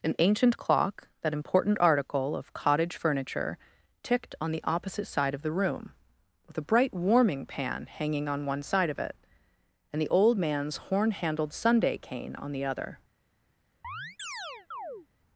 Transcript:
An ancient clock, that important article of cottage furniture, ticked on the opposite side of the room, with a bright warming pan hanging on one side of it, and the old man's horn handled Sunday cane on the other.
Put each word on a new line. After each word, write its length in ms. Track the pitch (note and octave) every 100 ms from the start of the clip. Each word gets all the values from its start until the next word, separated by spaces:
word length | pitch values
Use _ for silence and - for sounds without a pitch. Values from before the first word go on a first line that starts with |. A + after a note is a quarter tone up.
An 120 | E3 -
ancient 400 | F3+ G#3 B3 A#3
clock, 520 | - C#3 D#3+ - - _
that 120 | D#3+
important 460 | D3+ - F#3 G3+ G#3
article 560 | E3+ C#3 - C#3 C3+
of 180 | D3+ -
cottage 440 | - D3+ D3 E3+
furniture, 640 | - D#3+ C#3+ C3+ - - F3 _ _ _ _
ticked 320 | - B3 - -
on 140 | D#3+
the 100 | D#3
opposite 440 | - E3+ F#3+ - -
side 280 | - C#3
of 80 | C#3+
the 80 | D#3
room, 420 | E3 F#3+ C3 - - _ _ _ _ _
with 100 | -
a 120 | D3
bright 240 | A3+ C4+
warming 520 | F3+ F3+ A#3+ A#3 C#3
pan 400 | - - B2+ B2 -
hanging 420 | - D3+ D3 D3
on 160 | C#3+
one 180 | C#3+ C#3
side 260 | - G3 E3+
of 100 | C#3
it, 160 | - - _ _ _ _ _ _ _
and 100 | D#3
the 60 | D#3
old 320 | F3+ G#3+ A3
man's 400 | D#3+ D3 D3 -
horn 340 | - G3 A3
handled 400 | G3 E3 D3+ D#3
Sunday 460 | - A3+ A#3+ D#3 -
cane 380 | - B2+ A#2+
on 180 | C3+ C#3+
the 120 | C#3
other. 340 | C3+ C3 - - _ _ _ _ _ _ _ _ B5+ C6+ C6 C6+ C6+ B5+ F5 A#4+ F#4 A#5+ E5+ A4+ D#4 _ _